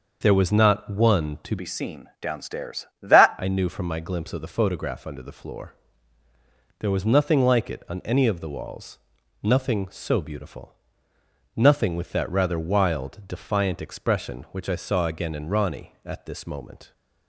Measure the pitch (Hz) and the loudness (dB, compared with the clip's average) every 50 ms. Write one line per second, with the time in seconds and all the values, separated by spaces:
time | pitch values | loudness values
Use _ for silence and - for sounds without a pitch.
0 | _ _ _ _ - 110 98 95 95 87 107 107 110 107 101 - - - 101 98 | _ _ _ _ 4 4 6 6 4 4 4 6 6 6 4 2 -2 -8 0 2
1 | 113 117 107 87 78 76 76 - - - 110 95 92 - - - 143 101 80 71 | 4 4 4 4 2 -2 -6 -8 -6 -6 -6 -6 -6 -10 -8 -8 -8 -8 -8 -12
2 | 64 - _ _ - 82 78 73 - - - 76 69 60 - - - _ _ _ | -16 -20 _ _ -6 -6 -6 -6 -8 -8 -8 -8 -8 -8 -10 -12 -14 _ _ _
3 | - 98 131 175 214 - - - - 95 95 95 92 87 - - 92 87 80 82 | 4 8 10 10 10 8 4 -4 -2 0 2 2 0 0 -2 -2 -4 -2 -2 -4
4 | 82 87 92 85 82 - - 82 76 80 - - 110 98 90 80 82 71 62 - | -4 -4 -4 -6 -4 -6 -6 -8 -8 -6 0 0 0 0 0 -2 -4 -6 -6 -6
5 | - 80 71 67 64 67 67 - - 76 62 53 52 - _ _ _ _ _ _ | -10 -10 -10 -10 -12 -14 -14 -12 -12 -10 -10 -10 -10 -12 _ _ _ _ _ _
6 | _ _ _ _ _ _ _ _ _ _ _ _ _ _ _ _ - 101 98 95 | _ _ _ _ _ _ _ _ _ _ _ _ _ _ _ _ -2 0 0 2
7 | 90 110 120 143 143 - 160 139 127 127 127 120 - - 60 - - - 87 92 | 2 4 4 4 4 4 2 4 4 4 4 2 0 -2 -12 -12 -8 -8 -8 -8
8 | - - 120 139 151 117 95 85 85 78 71 65 58 55 50 50 - - - _ | -4 0 2 2 2 2 0 -2 -6 -8 -8 -8 -8 -10 -12 -14 -16 -18 -20 _
9 | _ _ _ _ _ _ _ _ - 104 123 131 - - 113 101 98 92 - - | _ _ _ _ _ _ _ _ 0 2 2 2 2 0 -2 -2 -2 -6 -10 -16
10 | - - 135 98 78 78 73 67 71 - - 64 62 - _ _ _ _ _ _ | -4 -2 -2 -2 -2 -4 -10 -10 -12 -14 -14 -16 -16 -16 _ _ _ _ _ _
11 | _ _ _ _ _ _ _ _ _ _ _ 113 117 143 147 - 120 92 85 87 | _ _ _ _ _ _ _ _ _ _ _ 4 6 6 6 4 0 -2 -2 -4
12 | 87 - - 87 69 - 85 95 92 85 85 82 82 82 98 101 98 90 82 71 | -6 -2 -2 -4 -2 0 0 0 2 2 0 -2 -2 0 2 2 2 2 0 -2
13 | 65 69 - - 101 92 92 - - - 104 101 101 95 92 - 80 - - - | -4 -8 -12 -14 -10 -10 -10 -10 -6 -2 -2 0 0 0 -2 -4 -8 -12 -12 -6
14 | _ 117 104 92 - - - 62 - - - 95 - - 90 85 - - 104 90 | _ 0 0 0 -2 -8 -10 -10 -12 -10 -10 -6 -4 -4 -4 -4 -2 -2 0 0
15 | 85 82 80 - 90 80 78 76 73 80 98 107 104 90 76 55 50 - _ _ | 0 -2 -2 -4 -4 -4 -4 -6 -4 -2 0 0 0 0 -4 -6 -12 -16 _ _
16 | _ 82 80 - _ 78 73 - - 85 73 71 60 52 - - - _ _ _ | _ -10 -10 -10 _ -12 -12 -10 -8 -8 -8 -8 -10 -14 -18 -20 -20 _ _ _
17 | _ _ _ _ _ | _ _ _ _ _